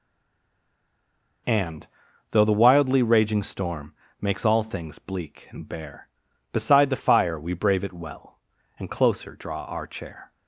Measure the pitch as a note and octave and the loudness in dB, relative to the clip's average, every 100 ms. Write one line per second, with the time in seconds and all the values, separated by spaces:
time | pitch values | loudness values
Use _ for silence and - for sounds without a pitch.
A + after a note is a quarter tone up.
0 | _ _ _ _ _ _ _ _ _ _ | _ _ _ _ _ _ _ _ _ _
1 | _ _ _ _ - A2 E2+ D#2 - _ | _ _ _ _ -2 0 0 -8 -14 _
2 | _ _ _ A2 G#2+ G#2+ A#2+ C#3 C3+ C3 | _ _ _ 2 4 6 6 6 4 2
3 | A#2 A2+ A2 G#2+ G2 - F2+ D#2+ D2 _ | 4 4 4 0 -2 -4 -4 -4 -10 _
4 | _ _ G2+ F#2+ A2+ A2 A2 F2+ E2 - | _ _ -4 0 2 2 0 -6 -8 -12
5 | - F#2+ D#2+ - - F2 D#2 E2 D2+ C#2+ | -6 -6 -6 -12 -14 -12 -8 -8 -8 -14
6 | - _ _ _ _ D3 - C#3+ C#3+ C3 | -20 _ _ _ _ -4 4 4 4 0
7 | - A#2 F2+ D#2 E2 F2 G#2 F#2+ F#2+ F2 | 2 2 2 -4 -6 -2 0 0 -2 -8
8 | E2 - - _ _ _ _ _ F#2+ - | -10 -12 -18 _ _ _ _ _ -10 0
9 | B2 G#2 - D2+ E2+ D#2 D2 E2 D#2 - | 2 0 -10 -12 -8 -8 -6 -6 -8 -10
10 | D#2 - - _ | -12 -14 -20 _